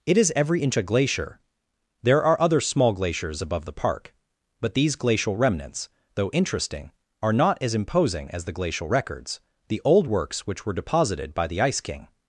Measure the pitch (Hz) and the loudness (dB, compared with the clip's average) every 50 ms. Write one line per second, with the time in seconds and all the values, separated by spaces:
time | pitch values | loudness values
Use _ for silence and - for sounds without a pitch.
0 | _ 151 175 220 220 160 156 143 151 147 170 175 143 135 - 120 95 87 110 127 | _ 4 4 4 4 4 2 0 2 2 2 0 0 2 0 0 0 2 2 2
1 | 139 123 - - 73 - - _ _ _ _ _ _ _ _ _ _ _ _ _ | 2 2 -2 -4 -6 -8 -10 _ _ _ _ _ _ _ _ _ _ _ _ _
2 | - 117 131 151 - 160 160 - 165 170 165 139 - - - 143 127 117 101 92 | 2 4 4 4 4 4 4 4 4 4 4 2 2 0 2 4 4 4 4 2
3 | 95 87 80 - - 82 78 76 87 78 87 82 78 78 73 - - 113 76 - | -2 -2 -2 -2 -6 -6 -6 -6 -4 -4 -4 -4 -4 -8 -8 -2 -2 -2 -2 -4
4 | _ - _ _ _ _ _ _ _ _ _ _ - 110 - 135 147 156 139 - | _ -20 _ _ _ _ _ _ _ _ _ _ -6 -2 0 2 0 0 0 0
5 | - 120 113 104 - 113 98 104 131 131 98 76 69 67 - - - - _ _ | 0 0 0 2 0 -2 0 2 2 0 0 -2 -6 -10 -12 -12 -14 -14 _ _
6 | _ _ _ - 98 - - 165 185 - - 90 - - - 73 71 69 _ _ | _ _ _ -4 -4 0 0 0 0 0 -2 -4 -4 -6 -8 -12 -12 -16 _ _
7 | _ _ _ _ - 110 110 117 151 196 190 - 135 120 110 107 101 - - 180 | _ _ _ _ -2 0 2 4 2 2 2 0 -2 -2 -2 -2 -2 0 0 2
8 | 175 117 - 78 69 - - 87 82 - 82 90 90 85 78 - 85 78 110 135 | 2 2 0 -4 -8 -8 -10 -8 -8 -8 -6 -4 -4 -4 -4 -6 -4 -2 -2 -2
9 | - - 76 64 60 - - - _ _ _ _ _ _ 110 - - 139 165 208 | -2 -4 -12 -12 -10 -12 -14 -14 _ _ _ _ _ _ -6 -2 2 4 4 4
10 | 175 127 107 92 76 - - - - - 98 - - 107 92 87 - - - 165 | 4 4 0 0 0 -2 -8 -8 -6 -6 -8 -6 -6 -4 -4 -4 -4 0 2 2
11 | 165 110 95 71 67 73 76 82 85 80 85 92 117 139 131 - - - 73 71 | 2 2 -2 -4 -6 -6 -2 -2 -2 -2 0 0 0 0 -2 -4 -8 -8 -12 -12
12 | - - _ _ _ | -14 -20 _ _ _